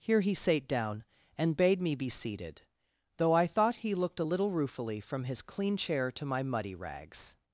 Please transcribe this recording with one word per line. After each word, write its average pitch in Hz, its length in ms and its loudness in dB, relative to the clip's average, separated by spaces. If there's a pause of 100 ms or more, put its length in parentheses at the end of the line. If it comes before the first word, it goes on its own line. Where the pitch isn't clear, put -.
Here 220 180 6
he 196 120 2
sate 160 340 2
down, 110 360 -2 (340)
and 160 180 2
bade 180 240 4
me 175 140 0
be 131 160 -4
seated; 95 540 -8 (540)
though 165 160 4
I 170 120 6
thought 220 320 2
he 214 160 -4
looked 180 260 -2
a 170 40 0
little 180 280 0
ruefully 123 520 -2
from 135 220 -4
his 127 180 -6
clean 202 340 -2
chair 135 360 -2
to - 120 -10
my 135 180 -2
muddy 110 320 -4
rags. 80 640 -12 (180)